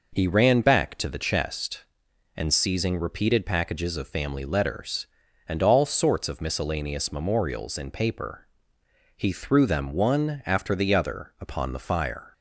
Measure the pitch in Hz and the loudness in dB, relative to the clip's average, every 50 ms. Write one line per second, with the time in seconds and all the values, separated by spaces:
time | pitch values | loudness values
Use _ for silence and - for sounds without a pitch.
0 | _ _ - - 92 90 82 104 120 131 123 120 110 139 135 101 65 - - - | _ _ 0 0 2 4 4 6 6 6 6 6 6 6 6 4 2 -2 -6 -6
1 | - 71 - - - - 110 85 - - - - - - - - _ _ _ _ | -6 -6 -6 -6 -4 0 0 0 0 -2 -6 -10 -8 -10 -10 -14 _ _ _ _
2 | _ _ _ _ _ _ _ - 80 80 - - - 98 92 90 92 92 90 85 | _ _ _ _ _ _ _ -4 -2 0 0 0 0 0 0 0 0 0 0 -2
3 | 85 82 - - 104 107 120 113 - - 98 85 85 - - 78 85 87 82 80 | -2 -4 -2 -2 0 2 2 2 0 0 -2 -2 -2 -2 -4 -4 -4 -4 -4 -6
4 | 69 - - 80 73 71 69 67 67 71 85 202 - - - - - - - - | -8 -6 -4 -4 -4 -2 -4 -6 -4 -2 0 0 0 0 -2 -6 -10 -8 -8 -8
5 | - _ _ _ _ _ _ _ _ - 82 78 92 101 117 135 147 - - - | -8 _ _ _ _ _ _ _ _ -6 -2 2 4 6 6 6 4 2 0 0
6 | - 156 110 85 - - 76 - 76 80 - - 76 76 78 76 73 73 73 71 | 2 2 2 0 -2 -6 -6 -6 -6 -6 -4 -4 -2 -2 -2 -2 -2 -4 -4 -4
7 | - - - 73 78 92 107 113 95 71 62 55 55 60 - 76 71 67 - - | -4 -6 -4 -4 -2 0 0 0 0 -2 -4 -6 -8 -8 -8 -8 -8 -10 -4 -2
8 | 110 113 - - - 58 - - _ _ _ _ _ _ _ _ _ _ _ _ | -2 -2 -2 -4 -8 -10 -10 -14 _ _ _ _ _ _ _ _ _ _ _ _
9 | _ _ _ _ - 98 90 - - - 135 143 139 104 85 73 71 69 69 85 | _ _ _ _ -2 -2 -2 -2 0 4 4 4 6 4 2 -2 -2 -2 0 0
10 | 104 120 139 147 151 151 147 139 - - 95 95 - - 101 90 98 98 98 92 | 2 2 2 2 0 -2 -4 -6 -2 -2 -2 -2 0 -2 0 0 2 4 4 4
11 | 73 69 52 - - - _ _ - - - 73 65 65 64 65 - - 87 85 | 2 0 -6 -8 -12 -14 _ _ -12 -8 -4 -4 -2 -2 -4 -6 -4 -2 -2 0
12 | 78 64 - - - - _ _ | 0 -2 -6 -8 -14 -18 _ _